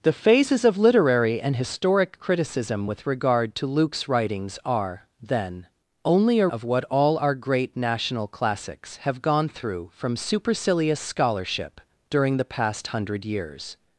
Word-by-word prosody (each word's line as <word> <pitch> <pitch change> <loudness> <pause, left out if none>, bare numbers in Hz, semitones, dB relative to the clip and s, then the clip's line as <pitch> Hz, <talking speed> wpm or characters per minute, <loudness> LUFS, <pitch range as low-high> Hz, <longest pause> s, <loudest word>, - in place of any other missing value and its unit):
The 160 - +4
phases 250 - +4
of 215 -4 +5
literary 125 - +5
and 140 0 -2
historic 185 +9 0
criticism 125 - -2
with 105 0 -7
regard 125 -5 +1
to 140 - -2
Luke's 155 +3 0
writings 105 -7 -2
are, 100 -7 -3
then, 95 -7 -4 0.4
only 215 +7 +4
a 195 - +5
of 115 -8 -5
what 125 +1 0
all 145 +4 +3
our 145 -2 +1
great 130 0 -2
national 115 -2 -2
classics 105 0 -5
have 130 -2 -4
gone 155 0 +1
through 95 -9 -8
from 125 -3 -4
supercilious 180 - 0
scholarship 100 -6 -2 0.3
during 135 -2 +2
the 130 - -1
past 110 -4 -3
hundred 105 -2 -5
years. 90 -10 -7
130 Hz, 145 wpm, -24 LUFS, 110-155 Hz, 0.4 s, of